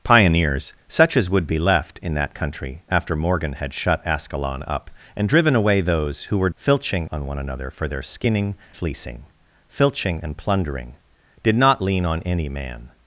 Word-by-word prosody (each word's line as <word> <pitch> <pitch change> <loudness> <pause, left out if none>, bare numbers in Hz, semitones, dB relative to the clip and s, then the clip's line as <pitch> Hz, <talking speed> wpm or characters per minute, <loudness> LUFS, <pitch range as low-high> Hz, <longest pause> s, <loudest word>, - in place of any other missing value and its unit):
Pioneers, 85 - +5
such 160 0 +5
as 115 -9 +3
would 95 -2 +2
be 80 +1 -1
left 85 - +1
in 80 -3 -5
that 70 -1 -2
country 70 +1 -7
after 90 -2 0
Morgan 80 -2 -1
had 70 -1 -7
shut - - 0
Ascalon 70 0 -2
up 75 -2 -5 0.3
and 105 0 -1
driven 155 -2 +5
away 105 -3 +4
those 80 -5 -1
who 100 - -1
were 95 0 +2
filching 100 - +1
on 75 -2 -6
one 70 +1 -7
another 65 -1 -7
for - - -5
their - - -6
skinning 100 -4 -1 0.2
fleecing, - - -4 0.4
filching 105 - +1
and 75 -3 -8
plundering, 75 -12 -3 0.5
did 110 -1 +4
not 135 -4 +5
lean 95 -2 0
on 80 +1 -2
any 85 -4 -2
man. 65 -3 -10
85 Hz, 175 wpm, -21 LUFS, 70-100 Hz, 0.5 s, Pioneers